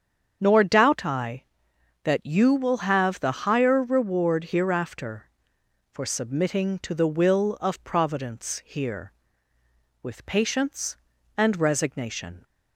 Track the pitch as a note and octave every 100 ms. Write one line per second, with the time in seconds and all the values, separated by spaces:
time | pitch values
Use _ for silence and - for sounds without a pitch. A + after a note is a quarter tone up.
0 | _ _ _ _ G3 G#3+ G3 G#3+ B3 D4+
1 | E3 C3+ A#2 B2 _ _ _ _ _ _
2 | - C#3+ C#3 E3 B3 C#4 B3+ B3+ F#3 G3
3 | F#3 F#3+ C3+ C3 G3+ A3+ B3+ C4+ B3 C4
4 | G#3+ F#3 E3+ D#3+ E3+ E3+ F#3 F3 E3+ -
5 | A#2+ A2 _ _ _ _ _ _ _ -
6 | C3 - A#2 C#3 F3+ G3 F#3+ F#3+ - E3
7 | E3 D#3 F3+ F#3+ G#3 G3+ F#3 - - F3
8 | D#3 D3 C3 A2+ - - _ D3+ B2+ G2+
9 | F#2 _ _ _ _ _ _ _ _ _
10 | B2+ - - G3+ A3 C4 C#4 - - -
11 | _ _ _ - A3 F#3 D#3 D3 D3 -
12 | A#2 - F2 F#2 _ _ _